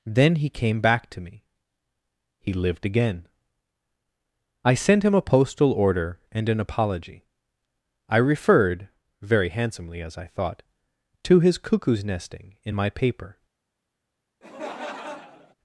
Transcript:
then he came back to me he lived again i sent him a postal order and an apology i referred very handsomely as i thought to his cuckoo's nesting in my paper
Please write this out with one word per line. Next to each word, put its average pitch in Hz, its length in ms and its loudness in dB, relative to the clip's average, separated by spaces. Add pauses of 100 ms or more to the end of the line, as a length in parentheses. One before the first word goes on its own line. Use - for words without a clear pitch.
then 135 320 2
he 147 120 -2
came 110 320 -2
back 117 300 0
to - 100 -14
me 92 220 -18 (1000)
he 101 100 -6
lived 90 340 -4
again 101 400 -2 (1400)
i 127 80 4
sent 196 300 2
him 208 100 4
a 196 80 4
postal 135 520 2
order 90 460 0 (120)
and 110 180 -4
an 110 100 0
apology 101 640 -4 (840)
i 110 80 2
referred 117 720 2 (320)
very 101 280 2
handsomely 87 520 -8
as 82 160 -12
i 92 80 -12
thought - 380 -8 (580)
to 180 180 6
his 175 200 4
cuckoo's 123 440 0
nesting 98 600 -10
in 104 120 -6
my 101 140 -2
paper 101 520 -4 (2250)